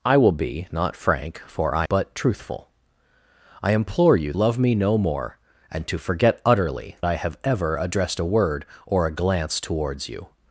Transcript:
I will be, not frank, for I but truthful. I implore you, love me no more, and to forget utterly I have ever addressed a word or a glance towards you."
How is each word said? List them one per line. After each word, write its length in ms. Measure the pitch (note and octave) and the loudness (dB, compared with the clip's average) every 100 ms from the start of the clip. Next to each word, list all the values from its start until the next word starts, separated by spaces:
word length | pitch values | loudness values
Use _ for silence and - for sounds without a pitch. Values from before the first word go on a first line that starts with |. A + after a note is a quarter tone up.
I 140 | B2 C#3 | 4 6
will 140 | A2+ | 6
be, 360 | D#2 C#2+ D#2 F2+ | 4 -4 -6 -6
not 240 | E2 F2 | -2 -2
frank, 460 | - - D2 D#2 - | 0 0 0 -2 -12
for 300 | - - D#2 | -12 -4 -2
I 120 | D#2 E2 | 0 0
but 260 | G2 - | 0 -2
truthful. 540 | - C3 - - - - _ _ _ _ _ _ _ _ - | -2 -2 -2 -8 -12 -12 _ _ _ _ _ _ _ _ -4
I 100 | F#2+ | 0
implore 440 | A2 A2 - F3 G#2+ | 0 0 2 4 4
you, 160 | D2 | 2
love 260 | D#2+ A2 A#2 | 0 0 2
me 180 | B2 A2+ | 2 2
no 220 | G2 A2 | 2 2
more, 400 | F#2 C#2+ A#1+ - _ _ _ | 0 -2 -8 -12 _ _ _
and 160 | D#2+ D#2 | -8 -4
to 100 | E2 | -6
forget 420 | - F2 A#2 - - | -4 2 2 2 2
utterly 520 | A2+ E2 B1 - - | 2 0 -4 -10 -6
I 100 | E2+ E2+ | -4 -2
have 220 | F2 - | -4 -4
ever 340 | C3+ A#2+ E2 D2+ | -4 -2 -2 -2
addressed 420 | F2 G2 F2+ - | -2 -2 -2 -2
a 60 | E2+ | 0
word 400 | A2 F2+ D2 - - - | 2 0 -2 -10 -20 -2
or 200 | F#2 | 0
a 80 | E2 | 0
glance 460 | D#2 F#2 F#2 D#2 - | 0 0 0 -2 -6
towards 500 | - E2 D2 C#2 - | -6 -4 -4 -6 -10
you." 180 | G1+ F2+ _ _ | -12 -14 _ _